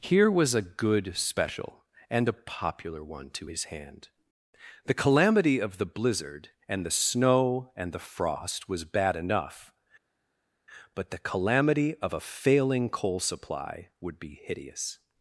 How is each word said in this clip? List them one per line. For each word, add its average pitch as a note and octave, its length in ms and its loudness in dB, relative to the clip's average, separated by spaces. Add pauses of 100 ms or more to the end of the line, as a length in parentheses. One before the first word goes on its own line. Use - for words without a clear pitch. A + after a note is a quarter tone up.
Here G#3 300 6
was D#3 240 4
a G#2+ 80 2
good G2 520 0
special - 720 -4 (240)
and A#2 200 2
a A#2 60 0
popular - 680 -8
one C#2+ 280 -12
to - 180 -12
his D#2+ 180 -8
hand. D2+ 440 -14 (760)
The C3+ 80 0
calamity D#3 680 6
of G2+ 200 -4
the G2 80 0
blizzard E2+ 640 -4 (200)
and F#2+ 160 -2
the E2 60 -4
snow B2+ 840 2
and F2+ 160 -6
the F2 80 -8
frost D#2+ 720 -4
was F2 160 -4
bad F#2+ 320 0
enough, F2 560 -4 (1200)
but - 180 -8
the F2 80 -10
calamity C#3+ 760 2
of - 180 -4
a D#2+ 60 -4
failing C3+ 720 2
coal F#2 320 -2
supply - 680 -8 (120)
would F2 180 -8
be D2 240 -12
hideous. - 560 -8 (220)